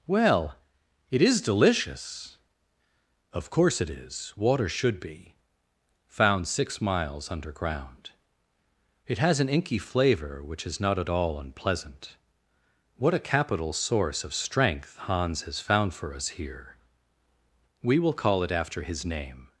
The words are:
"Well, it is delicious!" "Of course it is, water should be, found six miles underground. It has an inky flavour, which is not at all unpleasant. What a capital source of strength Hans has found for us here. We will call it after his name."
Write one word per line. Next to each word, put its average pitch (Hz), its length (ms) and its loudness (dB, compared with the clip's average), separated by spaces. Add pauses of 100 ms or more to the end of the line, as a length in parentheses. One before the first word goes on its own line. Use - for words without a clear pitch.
"Well, 160 500 4 (540)
it 127 100 4
is 226 200 6
delicious!" - 960 2 (920)
"Of - 160 -6
course 165 320 2
it 78 80 0
is, 65 460 -12
water 117 320 2
should 104 320 0
be, 80 360 -16 (720)
found 101 400 4
six - 340 -4
miles 82 480 -2
underground. 78 800 -6 (960)
It 107 140 -4
has 151 200 4
an 139 100 2
inky 143 280 0
flavour, 82 680 0
which 78 220 -10
is 85 140 -6
not 98 180 2
at 87 120 -2
all 85 300 0
unpleasant. 69 760 -6 (800)
What 147 160 2
a 165 120 -4
capital 92 480 0
source 90 500 0
of 76 100 -10
strength 85 640 0
Hans 90 460 -2
has - 160 -8
found 104 340 2
for 76 200 -10
us 71 160 -8
here. - 480 -12 (1040)
We 127 160 4
will 170 140 2
call 98 300 2
it 87 80 -2
after 85 300 -2
his 85 240 -6
name." 69 440 -8 (120)